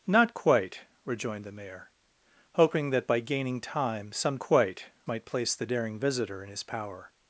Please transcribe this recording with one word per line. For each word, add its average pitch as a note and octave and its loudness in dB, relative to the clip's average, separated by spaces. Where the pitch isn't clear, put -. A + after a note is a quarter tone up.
","Not A3+ 4
quite," A2+ 2
rejoined A2 -6
the G2+ -12
Mayor, G2 -16
hoping D#3 4
that B2+ 2
by A#2+ 2
gaining B2+ -2
time, A2 -4
some C#3 -2
quite A2 2
might A2+ -6
place B2 -4
the A#2 -4
daring A2+ -2
visitor A2 -2
in G2+ -14
his G2+ -10
power. G2+ -10